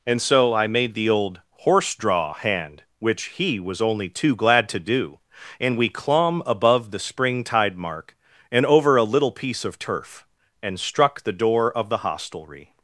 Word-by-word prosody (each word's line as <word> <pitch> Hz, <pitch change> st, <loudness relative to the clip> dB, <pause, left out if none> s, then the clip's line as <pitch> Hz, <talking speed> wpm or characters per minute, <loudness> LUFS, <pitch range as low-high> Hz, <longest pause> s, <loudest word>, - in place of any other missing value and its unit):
And 120 Hz, 0 st, 0 dB
so 125 Hz, 0 st, +4 dB
I 110 Hz, 0 st, +2 dB
made 120 Hz, +1 st, 0 dB
the 110 Hz, +1 st, -1 dB
old 100 Hz, -4 st, -1 dB, 0.2 s
horse -, -, +2 dB
draw -, -, -1 dB
hand, 80 Hz, -7 st, -4 dB, 0.2 s
which 110 Hz, 0 st, -2 dB
he 175 Hz, -, -3 dB
was 95 Hz, +1 st, -8 dB
only 105 Hz, -4 st, -1 dB
too 140 Hz, -, 0 dB
glad 115 Hz, 0 st, +4 dB
to 100 Hz, -, -4 dB
do, 85 Hz, -, -3 dB, 0.4 s
and 125 Hz, -2 st, 0 dB
we 120 Hz, -2 st, +2 dB
clomb 170 Hz, +3 st, 0 dB
above 115 Hz, 0 st, +2 dB
the 100 Hz, -, -7 dB
spring 125 Hz, -2 st, -2 dB
tide 105 Hz, -6 st, +1 dB
mark, 80 Hz, -2 st, -10 dB, 0.4 s
and 120 Hz, +1 st, +4 dB
over 145 Hz, -2 st, +6 dB
a 115 Hz, -, +5 dB
little 110 Hz, +7 st, +1 dB
piece 130 Hz, -4 st, -6 dB
of -, -, -7 dB
turf, -, -, -8 dB, 0.4 s
and 95 Hz, -3 st, -6 dB
struck 140 Hz, +5 st, +1 dB
the -, -, -3 dB
door 115 Hz, +4 st, +1 dB
of 115 Hz, -3 st, -4 dB
the -, -, 0 dB
hostelry. 75 Hz, -2 st, -9 dB
115 Hz, 180 wpm, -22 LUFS, 100-125 Hz, 0.4 s, over